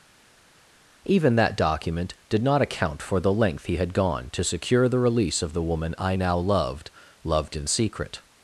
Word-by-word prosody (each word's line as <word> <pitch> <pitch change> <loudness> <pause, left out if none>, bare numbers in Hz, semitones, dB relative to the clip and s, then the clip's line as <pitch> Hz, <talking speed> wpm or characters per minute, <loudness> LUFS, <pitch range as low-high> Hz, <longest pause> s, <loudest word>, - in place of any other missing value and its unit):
Even 185 -11 +4
that 110 -3 +3
document 85 +3 -1 0.2
did 110 +2 +1
not 140 +1 +4
account - - -2
for - - -1
the 95 - +2
length 100 -10 0
he 85 - -1
had 90 0 -3
gone 85 -11 -1
to - - -3
secure 125 0 +2
the 125 0 +1
release 120 -6 +2
of 85 -4 -5
the 85 - -2
woman 80 0 -3
I 95 0 -1
now 90 -2 0
loved 95 +2 -1 0.3
loved 75 -2 -1
in 75 -1 -7
secret. 110 +3 -1
95 Hz, 180 wpm, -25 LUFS, 80-115 Hz, 0.3 s, Even